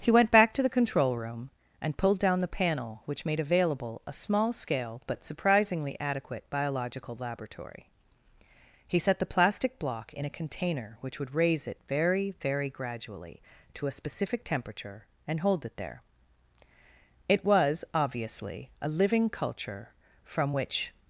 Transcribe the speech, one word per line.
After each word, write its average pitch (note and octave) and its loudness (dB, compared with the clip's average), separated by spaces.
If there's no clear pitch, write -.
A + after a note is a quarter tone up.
He - 2
went A#3 6
back A3 8
to C4+ 2
the B3+ 4
control E3 2
room A#2 -6
and D3+ -2
pulled G3 4
down F#3 4
the F3+ 0
panel B2 -2
which - -6
made D#3 0
available D3+ 0
a C#3 -8
small G#3+ 0
scale A#2+ -2
but - -4
surprisingly F3+ 2
adequate C#3 -6
biological B2+ -4
laboratory. A2+ -10
He F3 0
set F#3+ 2
the F3+ 2
plastic F#3+ 2
block A#2 -6
in C#3 -6
a C#3+ -4
container C#3+ -4
which C3 -8
would C3+ -6
raise E3 2
it - -8
very, F#3 0
very C#3+ -2
gradually A2+ -10
to D3 -4
a C3+ 0
specific - -2
temperature A2 -6
and D#3 -2
hold F3+ 2
it - -8
there. D2+ -8
It G3+ 2
was, E3+ 4
obviously, A#2 -4
a C#3+ -4
living G3+ 2
culture A2+ -6
from C#3+ -2
which - -2